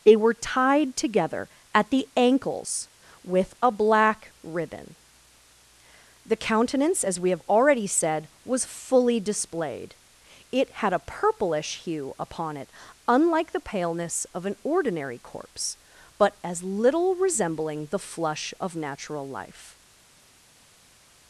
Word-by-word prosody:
They 215 Hz, -, +11 dB
were 225 Hz, +1 st, +4 dB
tied 260 Hz, +2 st, +2 dB
together 215 Hz, -, -1 dB, 0.2 s
at 210 Hz, -1 st, +4 dB
the 265 Hz, -1 st, +2 dB
ankles 250 Hz, +2 st, +2 dB, 0.3 s
with 185 Hz, 0 st, 0 dB
a 245 Hz, +1 st, +6 dB
black 220 Hz, 0 st, +4 dB
ribbon. 160 Hz, -1 st, -8 dB, 1.3 s
The 225 Hz, -, +1 dB
countenance, 270 Hz, -, +2 dB
as 190 Hz, -2 st, -1 dB
we 180 Hz, +1 st, +1 dB
have 180 Hz, -3 st, -1 dB
already 230 Hz, +2 st, +5 dB
said, 155 Hz, -3 st, +1 dB, 0.2 s
was 255 Hz, 0 st, 0 dB
fully 245 Hz, -2 st, +2 dB
displayed. 190 Hz, -6 st, -5 dB, 0.6 s
It 265 Hz, +1 st, +1 dB
had -, -, -1 dB
a -, -, +1 dB
purplish 160 Hz, -, -1 dB
hue 155 Hz, -6 st, -6 dB
upon 160 Hz, -3 st, -7 dB
it, 135 Hz, -, -13 dB, 0.4 s
unlike 320 Hz, +6 st, +4 dB
the 370 Hz, -, -1 dB
paleness 170 Hz, -, -3 dB
of 180 Hz, +1 st, -8 dB
an 200 Hz, 0 st, -3 dB
ordinary 165 Hz, -, -1 dB
corpse, -, -, -7 dB, 0.4 s
but 205 Hz, -1 st, +4 dB
as 175 Hz, +1 st, -6 dB
little 255 Hz, -, +2 dB
resembling 160 Hz, -, -1 dB
the 200 Hz, -, -3 dB
flush 155 Hz, -4 st, -5 dB
of 190 Hz, -3 st, -6 dB
natural 145 Hz, -2 st, -8 dB
life. 130 Hz, -, -14 dB
205 Hz, 125 wpm, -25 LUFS, 165-255 Hz, 1.3 s, They